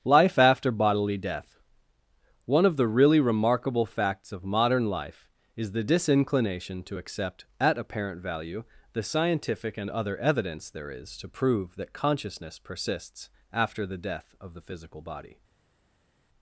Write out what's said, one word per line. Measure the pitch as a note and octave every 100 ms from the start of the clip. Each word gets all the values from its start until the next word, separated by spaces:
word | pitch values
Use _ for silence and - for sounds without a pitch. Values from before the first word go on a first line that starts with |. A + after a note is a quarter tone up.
LIFE | B2+ C#3+ F3+ -
AFTER | B2+ C3 C3
BODILY | G#2+ G#2+ G#2 G#2 G2+
DEATH | F#2 D#2 - _ _ _ _ _ _ _ _ _
One | - C#3+
of | F#3+
the | C#3+ A#2
really | A2+ C#3+ D#3
remarkable | B2 A2 A2 B2 C#3 A#2+
facts | A2+ - G2+ G2 -
of | F#2+
modern | F#2+ G#2+ A#2+ B2+ A2
life | F2 D2 - _ _ _
is | - G#2+
the | G#2+
disinclination | G#2+ F3 - C#3 C#3 C3+ G#2+ F2+ - F#2
to | - G2
accept | - - F#2+ - - _
at | C#3+ -
apparent | - A2 G2+ F2+
value | F2+ E2 E2 G2 A#2+ - _
the | A#2
scientific | G#2 D#3 E3+ E3 - A2 A2 G#2+
and | G2
other | F#2+ G2+ G2
evidence | C3+ D3 F#2 D#2 -
there | D#2 D2
is | C2 C2 -
to | -
prove | - C3 A2+ F#2 -
that | F#2
consciousness | - D3 D3 G2+ - D#2+ -
persists | - F2+ - F2 - - - _ _
after | A2+ A2 - G2
the | F#2
death | F#2+ D#2+ _ _
of | F#2+
the | E2+
physical | - F2+ D#2+ D#2
body. | E2 D2+ - - _ _ _ _ _ _ _ _ _ _